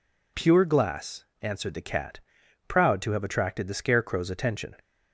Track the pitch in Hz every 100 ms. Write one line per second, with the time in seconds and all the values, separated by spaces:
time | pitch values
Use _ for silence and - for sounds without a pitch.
0 | _ _ _ - 160 175 180 147 98 76
1 | - - _ _ 107 101 98 78 - 85
2 | 67 - _ _ _ _ _ 185 165 98
3 | 113 104 101 - 92 - 92 - - 120
4 | - - 90 92 123 104 - - _ _
5 | _